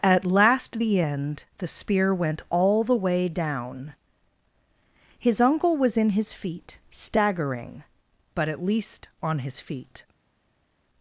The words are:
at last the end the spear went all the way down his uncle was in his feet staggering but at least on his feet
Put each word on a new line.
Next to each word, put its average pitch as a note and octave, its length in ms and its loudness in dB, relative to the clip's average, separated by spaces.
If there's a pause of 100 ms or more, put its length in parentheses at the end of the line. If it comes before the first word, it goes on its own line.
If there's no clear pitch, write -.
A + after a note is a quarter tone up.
at F#3 220 4
last G#3+ 540 2
the G#3+ 240 2
end D3 460 -2 (120)
the F3 100 -6
spear F#3+ 460 0
went E3 380 -2
all G3 320 4
the A#3 120 2
way F3+ 340 0
down C#3+ 640 -4 (1300)
his A#3 220 2
uncle D4+ 360 4
was C4 200 2
in A3 140 2
his G3+ 220 0
feet - 460 -10 (120)
staggering D3+ 920 -2 (520)
but D#3 140 0
at D3+ 140 -6
least G#3 460 -4 (140)
on D#3+ 160 -2
his C3 200 -8
feet - 460 -12 (960)